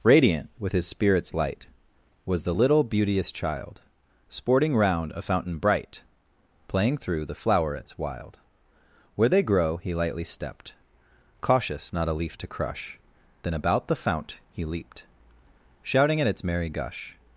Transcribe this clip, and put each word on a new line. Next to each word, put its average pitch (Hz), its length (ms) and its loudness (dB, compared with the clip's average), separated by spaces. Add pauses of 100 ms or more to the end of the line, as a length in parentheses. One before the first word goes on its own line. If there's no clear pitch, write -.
Radiant 110 540 6
with 98 160 -4
his 87 160 0
spirit's 95 460 2
light 76 320 -4 (580)
Was 90 200 -2
the 87 100 -2
little 135 320 2
beauteous 104 480 0
child, - 500 -8 (460)
Sporting 151 480 2
round 87 400 2
a - 80 -8
fountain 90 340 -2
bright, 92 460 -2 (640)
Playing 117 300 0
through 78 280 -4
the 71 80 -10
flowerets 80 640 -2
wild. 69 400 -8 (760)
Where 110 120 4
they 190 140 4
grow 87 360 2
he 87 180 -4
lightly 85 280 -2
stepped, - 500 -10 (680)
Cautious 120 500 0
not 82 160 0
a 78 60 0
leaf 80 240 -4
to - 100 -10
crush; - 520 -8 (420)
Then 85 120 -2
about 85 340 0
the 156 80 0
fount - 420 -4 (140)
he 85 120 -6
leaped, 80 400 -8 (760)
Shouting 151 380 2
at 135 80 2
its - 160 -2
merry 85 260 -2
gush. - 480 -10 (180)